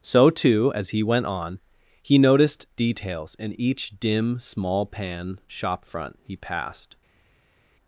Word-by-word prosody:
So, 130 +4 +7
too, 135 -6 +3
as 100 -3 -4
he 110 0 0
went 120 +2 +2
on 95 -2 -6 0.4
he 140 - +5
noticed 140 +2 +5
details 100 -9 -4
in 105 -1 -9
each 120 -5 -3
dim 115 +2 0
small 100 -5 -3
pan 95 -2 -9
shop - - -5
front - - -10
he - - -12
passed. - - -8
110 Hz, 135 wpm, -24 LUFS, 95-125 Hz, 0.4 s, So